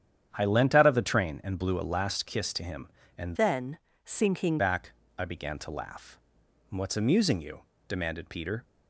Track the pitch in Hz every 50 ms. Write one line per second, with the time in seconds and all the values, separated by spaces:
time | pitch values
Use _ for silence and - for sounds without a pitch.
0 | _ _ _ _ _ _ - - 104 101 104 117 131 131 143 147 151 151 127 123
1 | 104 - - 117 92 80 71 65 - 95 95 85 90 92 92 87 82 80 85 90
2 | 98 98 - - - - - 113 98 - - - 87 85 80 69 - - _ _
3 | - _ _ - 87 90 85 - 220 202 147 131 127 131 151 - _ _ _ _
4 | _ - - - 226 202 185 - - 170 160 151 98 92 90 90 - - - _
5 | _ _ _ - 92 85 90 85 78 73 76 69 - - 78 69 53 50 - -
6 | - - - _ _ _ _ _ _ _ _ _ _ _ - 92 95 95 - 110
7 | 107 120 165 226 214 170 113 85 73 73 - - - _ _ _ _ _ - 92
8 | 85 82 80 82 80 - - 85 82 85 107 131 - _ _ _ _